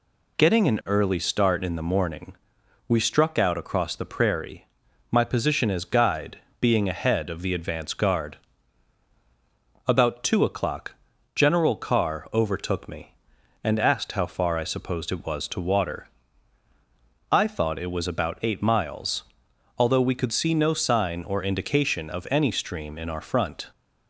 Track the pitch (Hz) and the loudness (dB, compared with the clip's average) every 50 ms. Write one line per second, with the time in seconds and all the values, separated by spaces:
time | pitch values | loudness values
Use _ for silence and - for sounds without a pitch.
0 | _ _ _ _ _ _ _ - 151 170 214 233 208 143 110 - - - 101 104 | _ _ _ _ _ _ _ 4 4 6 6 4 4 4 2 0 0 0 2 2
1 | 104 95 95 85 - - - - 101 95 90 82 90 90 85 82 80 85 92 98 | 4 2 0 -2 -2 -4 0 2 2 2 2 2 -2 -4 -2 -2 -2 0 2 2
2 | 92 85 76 76 - - - _ _ _ _ _ _ _ _ _ _ - 120 113 | 0 0 -4 -8 -12 -16 -18 _ _ _ _ _ _ _ _ _ _ 0 0 2
3 | - - - - 156 160 - - 101 92 85 82 - - - 95 85 80 - - | 2 2 4 2 2 4 2 2 2 2 0 -2 -6 -2 -2 -2 -2 -2 -4 -8
4 | 92 - - - 120 107 92 80 - - - - _ _ _ _ _ _ _ _ | -10 -10 0 0 2 2 2 -2 -4 -8 -12 -16 _ _ _ _ _ _ _ _
5 | _ _ - 120 120 - - 120 113 151 147 - 127 107 95 87 - _ - 117 | _ _ 2 2 2 2 0 0 0 0 0 0 0 0 0 -2 -4 _ 2 2
6 | 120 101 82 78 76 - - - _ _ _ _ - 120 113 110 101 95 87 - | 4 4 0 -2 -8 -12 -16 -18 _ _ _ _ 2 2 4 4 2 0 -2 0
7 | - 131 117 90 76 87 85 82 90 95 90 85 82 85 82 82 78 - - - | 0 0 0 0 -2 -4 -8 -6 -2 -2 -2 -2 -2 -4 -6 -6 -6 -8 -4 0
8 | 110 98 92 82 76 76 - - _ _ _ _ _ _ _ _ _ _ _ _ | 2 2 2 0 -2 -6 -12 -18 _ _ _ _ _ _ _ _ _ _ _ _
9 | _ _ _ _ _ _ _ _ _ _ _ _ _ _ _ _ _ - 123 123 | _ _ _ _ _ _ _ _ _ _ _ _ _ _ _ _ _ 2 4 4
10 | 123 120 117 - - - 220 208 143 101 - - - 82 71 71 _ - - _ | 4 4 2 -2 -2 0 2 2 2 2 0 -4 -4 -4 -4 -6 _ -14 -16 _
11 | _ _ _ _ _ _ _ - 143 147 165 175 165 147 117 - - - 127 113 | _ _ _ _ _ _ _ 2 2 4 4 4 2 2 0 -2 -2 0 2 2
12 | 90 80 78 76 - - - 113 113 101 101 - - - 101 87 - - - 78 | 2 0 -2 -6 -8 -2 0 0 2 2 -2 -4 -2 -4 -4 -4 -4 -12 -12 -12
13 | - - _ _ _ _ _ _ _ _ _ _ - 110 107 110 107 131 143 104 | -14 -18 _ _ _ _ _ _ _ _ _ _ -2 0 0 2 2 2 2 0
14 | - - - 101 90 - - - 90 87 85 82 78 - - - - - 90 85 | -4 -6 -2 -2 -2 -2 -2 -2 0 0 0 -2 -4 -6 -8 -8 -6 -6 -6 -6
15 | 80 - 95 85 - 82 76 73 - - - - 87 90 95 101 90 78 73 - | -4 -6 -6 -6 -4 -6 -6 -6 -6 -8 -8 -6 -2 0 2 2 0 -2 -6 -10
16 | - _ _ _ _ _ _ _ _ _ _ _ _ _ _ _ _ _ _ _ | -12 _ _ _ _ _ _ _ _ _ _ _ _ _ _ _ _ _ _ _
17 | _ _ _ _ _ _ 147 170 214 214 - - 85 80 80 78 87 90 87 87 | _ _ _ _ _ _ 2 2 2 2 0 0 0 0 0 -4 -4 -4 -4 -2
18 | 85 90 82 85 85 82 - - - 117 104 - 104 110 113 107 82 71 73 - | -4 -2 -2 -2 -2 -2 -2 -4 -4 -4 -2 0 0 2 2 2 0 -2 -8 -8
19 | - - - - - _ _ _ _ _ _ _ _ _ _ - 120 117 131 131 | -6 -6 -6 -6 -8 _ _ _ _ _ _ _ _ _ _ 2 2 4 4 4
20 | 127 127 127 127 - 117 - - - 165 165 156 151 156 160 - - - 120 113 | 4 2 2 0 -2 -2 -2 -2 0 0 2 2 2 2 0 -2 0 0 2 2
21 | 98 87 85 87 85 - 98 98 85 98 98 92 90 - - 147 139 - - - | 2 0 -4 -6 -4 -2 -4 -2 0 0 -2 -2 -2 0 0 0 0 0 -4 -4
22 | 80 78 80 90 - - 135 151 156 120 98 - - - 92 80 76 76 76 80 | -6 -6 -8 -8 -4 -2 0 0 0 0 -2 -4 -6 -6 -8 -8 -8 -8 -8 -8
23 | 82 82 80 78 - - - 127 101 78 71 - - - _ _ _ _ _ _ | -6 -6 -6 -6 -6 -2 -2 -2 -2 -2 -6 -12 -16 -16 _ _ _ _ _ _
24 | _ | _